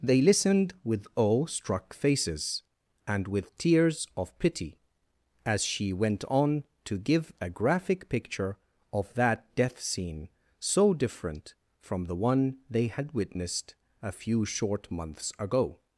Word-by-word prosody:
They 130 +1 +6
listened 195 +1 +6
with 110 -2 -2
awe 115 +5 +4
struck 95 - -4
faces, 140 - +1 0.4
and 100 -2 -1
with 100 -1 -4
tears 165 -1 +4
of 90 -1 -5
pity, 100 - -1 0.7
as - - +2
she 100 -2 0
went 105 0 0
on 145 +2 +3 0.2
to 105 - -3
give 155 - +1
a 90 - -5
graphic 185 - 0
picture 100 -5 -3 0.3
of 105 +3 -3
that 115 -2 +1
death 125 0 +1
scene 85 -3 -4 0.3
so 200 +2 +5
different 90 - -5 0.3
from 90 -2 -5
the 90 0 -5
one 130 +6 +2
they 115 0 +1
had 140 +7 -6
witnessed 90 -5 -3 0.3
a - - -5
few 110 -1 -1
short 105 -1 -2
months 80 -3 -6
ago. - - 0
115 Hz, 140 wpm, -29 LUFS, 95-140 Hz, 0.7 s, They